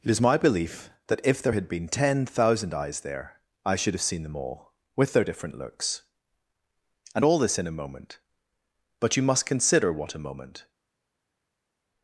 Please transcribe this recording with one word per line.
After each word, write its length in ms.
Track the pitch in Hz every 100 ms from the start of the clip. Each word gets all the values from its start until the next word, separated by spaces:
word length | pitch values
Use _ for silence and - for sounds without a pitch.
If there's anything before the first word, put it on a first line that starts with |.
It 60 | -
is 100 | 107
my 160 | 120
belief 540 | 151 156 95 82 - - _ -
that 140 | 107
if 200 | 127 131
there 100 | 131
had 160 | 107 90
been 220 | 85 85
ten 360 | 117 139 139
thousand 480 | 127 - 113 113 98
eyes 280 | 76 73 73
there, 400 | - 69 65 _ _ _
I 100 | 98
should 200 | 95 -
have 120 | 90 -
seen 160 | 87
them 140 | 78 73
all, 360 | 65 65 - _ _
with 180 | - 139
their 120 | 120
different 340 | 90 82 87 58
looks. 460 | 60 - - - _ _ _ _ _ _ _ _ _ _ - 110
And 100 |
all 160 | 147 170
this 180 | 117 -
in 80 | 85
a 60 |
moment. 480 | 80 71 65 - - _ _ _ _ _ _ _ _
But 160 | 113 -
you 80 |
must 220 | 135 131 -
consider 480 | 131 - 170 92
what 200 | 78 76
a 60 | 78
moment. 460 | 71 65 65 - _ _ _ _ _ _ _ _ _ _ _ _ _ _